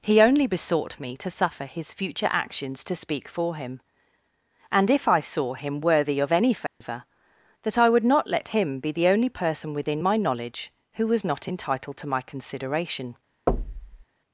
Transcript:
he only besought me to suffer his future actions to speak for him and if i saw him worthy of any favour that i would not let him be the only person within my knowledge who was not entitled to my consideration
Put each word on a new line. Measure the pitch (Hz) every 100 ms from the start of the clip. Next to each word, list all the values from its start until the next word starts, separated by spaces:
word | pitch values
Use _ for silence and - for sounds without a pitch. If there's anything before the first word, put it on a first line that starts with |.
he | - 214
only | 220 190 190
besought | 180 - 165 - -
me | 131 123
to | 180
suffer | - 175 - 139
his | 170 156
future | - 190 - -
actions | - - - 135 135
to | - 175
speak | - 147 -
for | - 170 156
him | 127 131 _ _ _ _ _ _ _ _ _
and | 196 196
if | 277 -
i | 170
saw | - - 127
him | 131 147 147
worthy | 165 156 147 139
of | 139
any | 170 247
favour | 220 - _ - 120 - _ _ _ _ _
that | 220 233
i | 233
would | 240
not | 233 285 -
let | 170 -
him | 220 165 135
be | 151
the | 156 175
only | 202 247
person | - 170 151 156
within | 147 147 151
my | 180 220
knowledge | 180 120 120 - - _ _ -
who | 220
was | 226
not | 185 143 -
entitled | 180 - 131 - 135
to | 147
my | 131
consideration | - 139 - 131 131 151 170 - 127 117 _ _ - - - - - - - _ _